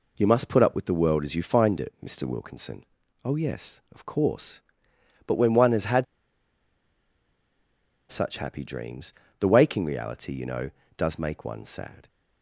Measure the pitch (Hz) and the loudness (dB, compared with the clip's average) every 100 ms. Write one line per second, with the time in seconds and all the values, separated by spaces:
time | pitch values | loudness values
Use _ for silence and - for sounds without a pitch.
0 | _ - 101 120 - 131 113 - - 87 | _ 0 2 4 4 4 4 2 -4 0
1 | 80 78 73 82 - 120 110 85 - _ | 2 2 -2 -6 0 2 2 0 -8 _
2 | - - 65 60 - - - 50 - _ | -10 -6 -6 -8 -10 -12 -12 -12 -18 _
3 | _ _ 120 151 156 73 - - _ - | _ _ -4 -2 -2 -4 -10 -12 _ -20
4 | - - 147 - - - _ _ _ _ | -6 0 0 0 -8 -8 _ _ _ _
5 | _ _ - 107 117 113 123 113 98 123 | _ _ -4 2 4 6 6 4 2 0
6 | 131 _ _ _ _ _ _ _ _ _ | 0 _ _ _ _ _ _ _ _ _
7 | _ _ _ _ _ _ _ _ _ _ | _ _ _ _ _ _ _ _ _ _
8 | _ - 101 - 71 - 67 64 58 64 | _ -4 -4 -4 -8 -8 -10 -10 -10 -12
9 | - _ _ _ 101 113 156 107 80 67 | -14 _ _ _ 6 6 6 2 -4 -4
10 | 55 60 - 67 62 62 67 _ _ - | -8 -10 -8 -8 -6 -6 -8 _ _ -4
11 | 80 - 78 78 62 55 55 - - - | -2 -2 -6 -6 -10 -10 -10 -10 -12 -16
12 | _ _ _ _ | _ _ _ _